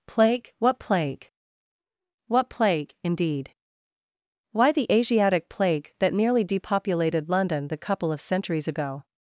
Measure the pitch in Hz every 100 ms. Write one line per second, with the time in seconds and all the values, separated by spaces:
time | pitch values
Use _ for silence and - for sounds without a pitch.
0 | - - 220 240 - _ 240 262 - 190
1 | 147 135 - _ _ _ _ _ _ _
2 | _ _ _ 240 240 - 214 165 147 _
3 | 170 170 165 147 135 _ _ _ _ _
4 | _ _ _ _ _ 214 262 302 247 214
5 | 240 226 196 180 - - 190 156 - _
6 | 185 190 226 247 190 196 - 196 - 170
7 | 165 160 156 185 185 151 143 151 - 196
8 | 165 151 - 185 202 160 156 147 143 139
9 | - _